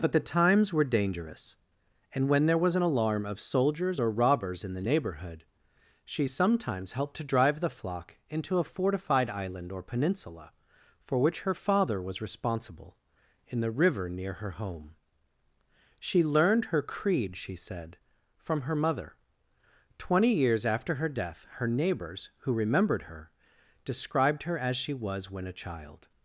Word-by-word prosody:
But 160 - +1
the 160 - +6
times 185 +5 +4
were 145 -7 +3
dangerous, 90 -6 -4 0.5
and 135 0 0
when 145 +2 +5
there 165 0 +5
was 180 +1 +3
an 185 - +3
alarm 110 -11 +2
of 105 -1 -6
soldiers 150 +5 +1
or 115 -2 +2
robbers 110 -6 +2
in 95 -2 -6
the 95 +4 -4
neighborhood, 90 - -2 0.6
she 145 - -1
sometimes 135 - +1
helped 140 +2 -4
to 155 - -6
drive 140 +3 +3
the 170 - +1
flock 85 -2 -10
into 160 +4 -2
a 175 - +3
fortified 175 -8 +1
island 95 -3 -7
or 95 -1 -7
peninsula, 120 - -3 0.5
for 130 - 0
which 155 +5 +2
her 190 -1 0
father 195 - +1
was 95 0 -6
responsible, 110 -3 -5 0.5
in 120 -2 -3
the 115 0 -1
river 115 - +2
near 95 +2 -6
her 100 +1 -7
home. 85 -7 -9 1.0
She 175 - +3
learned 165 +9 +4
her 155 -4 +1
creed, 120 - -2
she 95 - -7
said, 85 -1 -9 0.4
from 155 -3 -3
her 155 +5 -2
mother. 155 -1 -1 0.8
Twenty 220 +7 +4
years 120 - +3
after 120 +9 0
her 160 +4 -1
death, 90 - -6
her 120 -2 -3
neighbors, 120 - -2
who 130 - -2
remembered 115 - +2
her, 80 0 -16 0.5
described 145 +3 +1
her 170 0 -2
as 125 -2 -1
she 130 +3 -1
was 100 -7 -5
when 95 -1 -7
a 90 - -9
child. 80 -5 -12
125 Hz, 160 wpm, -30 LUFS, -, 1.0 s, the